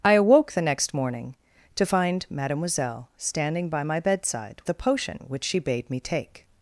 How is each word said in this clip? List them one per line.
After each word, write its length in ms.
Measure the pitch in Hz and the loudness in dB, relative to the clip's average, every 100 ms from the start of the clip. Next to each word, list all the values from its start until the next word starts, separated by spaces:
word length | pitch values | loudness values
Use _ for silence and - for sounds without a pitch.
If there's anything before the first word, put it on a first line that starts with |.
I 100 | 202 | 6
awoke 400 | 208 208 285 302 | 6 8 6 6
the 100 | - | 0
next 320 | 160 135 - | 0 0 -2
morning 400 | 143 131 120 123 135 _ _ _ | -2 -2 -4 -10 -14 _ _ _
to 100 | - | -2
find 400 | 196 190 180 180 - | 2 2 2 -2 -4
Mademoiselle 800 | 147 139 143 175 160 127 117 120 _ | -6 -2 -2 -2 -2 -4 -6 -16 _
standing 500 | - 160 151 170 175 | -6 -2 -2 -2 -2
by 160 | 151 | -2
my 160 | 151 160 | -2 0
bedside 600 | 196 190 - 117 107 - - | 0 0 -2 -6 -10 -10 -6
a 60 | |
potion 500 | 170 254 269 - - - | -2 0 0 -4 -10 -8
which 160 | 135 | -6
she 160 | - 185 | -2 -2
bade 280 | 143 123 - | -2 -4 -4
me 100 | 127 | -8
take. 480 | - 160 104 - _ _ | -4 -6 -6 -20 _ _